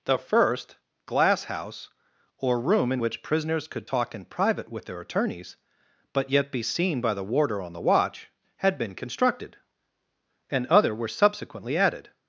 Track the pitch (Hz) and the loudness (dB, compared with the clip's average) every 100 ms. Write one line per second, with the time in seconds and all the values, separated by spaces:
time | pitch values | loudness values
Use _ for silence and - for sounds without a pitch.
0 | - 131 - 226 135 135 - - _ _ | 0 -2 2 2 4 0 -8 -20 _ _
1 | - 127 170 196 - 87 95 - - _ | -2 2 4 2 -2 -6 -6 -12 -18 _
2 | _ _ _ _ 127 123 127 208 123 131 | _ _ _ _ 0 2 2 2 2 0
3 | 117 - - 160 156 160 - 117 - 127 | -2 -4 -2 -2 0 -4 -4 -10 -4 -2
4 | 120 101 92 - 208 160 - 113 - 90 | -2 -6 -10 -2 0 0 -4 -10 -8 -10
5 | 87 185 226 90 90 - _ _ _ _ | -4 -2 -2 -4 -12 -18 _ _ _ _
6 | _ 135 131 135 139 127 113 - 185 135 | _ -2 2 2 2 -4 -4 -2 0 0
7 | 117 98 98 127 143 101 90 85 123 185 | 0 -2 0 0 0 -2 -6 -2 2 4
8 | 98 - - _ _ _ 196 151 107 95 | 2 -4 -20 _ _ _ 0 0 -6 -6
9 | 120 - 254 - 80 - _ _ _ _ | -10 0 0 0 -12 -14 _ _ _ _
10 | _ _ _ _ _ 135 123 180 151 110 | _ _ _ _ _ -4 4 4 4 -2
11 | 113 - 208 208 117 104 110 156 190 73 | -6 2 2 2 -12 -10 -6 0 0 -2
12 | - _ | -14 _